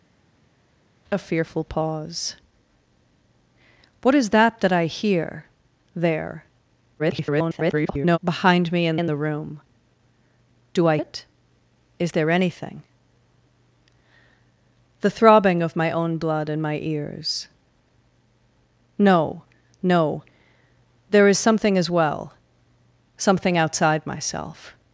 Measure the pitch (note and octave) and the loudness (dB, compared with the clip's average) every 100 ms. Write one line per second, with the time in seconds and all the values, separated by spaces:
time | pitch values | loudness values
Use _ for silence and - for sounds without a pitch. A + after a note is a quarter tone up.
0 | _ _ _ _ _ _ _ _ _ _ | _ _ _ _ _ _ _ _ _ _
1 | _ G3 - E3 E3 E3 D#3+ - D#3 D#3 | _ -6 -2 -4 -2 -6 -6 -4 -4 -6
2 | D#3 E3+ - - _ _ _ _ _ _ | -10 -10 -10 -12 _ _ _ _ _ _
3 | _ _ _ _ _ _ _ _ _ _ | _ _ _ _ _ _ _ _ _ _
4 | A#3+ C#4+ G#3 G#3+ A3+ A3+ F#3+ F3+ E3 - | 2 2 2 4 2 2 0 2 0 -2
5 | G#3+ F3+ D#3 D3+ - _ _ _ _ F3 | -2 0 -2 -10 -20 _ _ _ _ -2
6 | E3+ D#3 D#3+ D#3+ _ _ _ _ _ _ | -2 -2 -6 -12 _ _ _ _ _ _
7 | D#3 D#3+ D3 D3 E3 E3 D#3+ D3+ D#3 C#3+ | -2 -2 -2 -2 -2 -2 -2 0 -2 0
8 | E3 E3+ F3 D#3 F#3+ F3+ E3+ F3 E3 D#3+ | 0 0 -2 0 2 2 2 0 0 0
9 | E3+ D3 D3+ D3+ D#3 D3+ _ _ _ _ | -2 -2 -4 -6 -10 -16 _ _ _ _
10 | _ _ _ _ _ _ _ - E3 D#3 | _ _ _ _ _ _ _ 0 2 0
11 | - - - _ _ _ _ _ _ _ | -4 -12 -20 _ _ _ _ _ _ _
12 | E3+ F3 D#3 F3 F3+ - - D3 - _ | -4 0 0 0 0 -4 -14 -14 -20 _
13 | _ _ _ _ _ _ _ _ _ _ | _ _ _ _ _ _ _ _ _ _
14 | _ _ _ _ _ _ _ _ _ _ | _ _ _ _ _ _ _ _ _ _
15 | G3+ - A3+ G#3+ G3 F3 E3 E3+ E3 D#3+ | -2 4 6 8 6 0 -2 -2 -2 -2
16 | E3 E3 D#3+ D#3 D3+ D3+ D3+ D3+ D#3+ D3+ | -2 -2 -2 -4 -4 -4 -4 -4 -4 -6
17 | D3 - D#3 - - _ _ _ _ _ | -8 -10 -8 -8 -12 _ _ _ _ _
18 | _ _ _ _ _ _ _ _ _ - | _ _ _ _ _ _ _ _ _ 0
19 | G3+ F3 D3 E3+ _ _ _ _ F#3 F3 | 4 4 2 -6 _ _ _ _ 2 2
20 | D#3 D3+ - _ _ _ _ _ _ _ | 2 -2 -12 _ _ _ _ _ _ _
21 | _ G#3 G3+ G3 A3+ A3 G#3+ F#3+ E3+ F3 | _ 4 6 4 2 2 2 0 0 0
22 | D3+ D3+ - _ _ _ _ _ _ _ | 0 -2 -10 _ _ _ _ _ _ _
23 | _ _ - F#3 F#3+ F3 D#3+ - D#3+ D#3 | _ _ 0 0 0 0 0 0 0 0
24 | - C#3+ - - - E3 - - _ | -4 -10 -8 -8 -12 -16 -20 -20 _